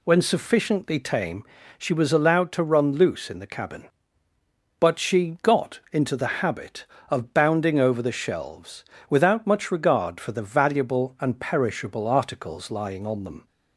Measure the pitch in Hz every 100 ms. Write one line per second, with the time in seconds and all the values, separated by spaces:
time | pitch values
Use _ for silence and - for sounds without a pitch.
0 | - 175 - 180 - 233 - 202 - 156
1 | - 123 87 92 - - - _ - 160
2 | 147 156 156 175 175 - 160 156 147 139
3 | 175 - - 90 98 - 101 - - _
4 | _ _ _ _ _ _ _ _ 165 160
5 | - 185 175 165 - 220 - - _ 160
6 | 143 127 127 - 180 120 - - - -
7 | _ 135 117 160 151 160 160 151 131 120
8 | 120 - - 85 67 80 - - _ -
9 | - 143 175 220 220 202 - 175 170 127
10 | 85 85 - 113 101 139 143 143 123 127
11 | 127 _ 135 117 - 156 120 - 107 113
12 | 107 135 - - 87 78 - 107 104 95
13 | 107 107 92 80 _ _ _